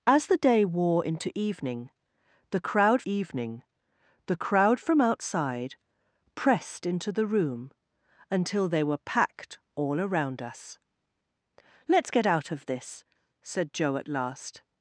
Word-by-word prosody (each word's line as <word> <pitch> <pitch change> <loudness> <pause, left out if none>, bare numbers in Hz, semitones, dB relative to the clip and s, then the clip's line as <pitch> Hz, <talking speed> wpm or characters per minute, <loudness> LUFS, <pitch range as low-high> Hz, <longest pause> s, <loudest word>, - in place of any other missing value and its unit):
As 280 +5 +6
the 380 - +4
day 245 -9 +5
wore 175 -2 +1
into 160 +2 -4
evening 135 - -5 0.6
the 190 - -1
crowd 210 +7 +4
evening 130 - -5 0.6
the 185 - -1
crowd 200 +6 +4
from 330 -2 +3
outside 150 - 0 0.6
pressed - - 0
into 175 +3 -2
the 220 +2 0
room 140 - -1 0.6
until 190 +1 0
they 165 -3 +1
were 145 0 0
packed - - -2 0.2
all 145 +2 -1
around 155 -10 -2
us. 120 0 -12 1.1
"Let's 355 0 +3
get 235 -4 +3
out 165 -5 +1
of 145 -4 -7
this," 130 -2 -8 0.4
said 175 -6 -4
Joe 145 -4 0
at - - -8
last. 135 -2 -6
175 Hz, 135 wpm, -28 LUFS, 140-205 Hz, 1.1 s, As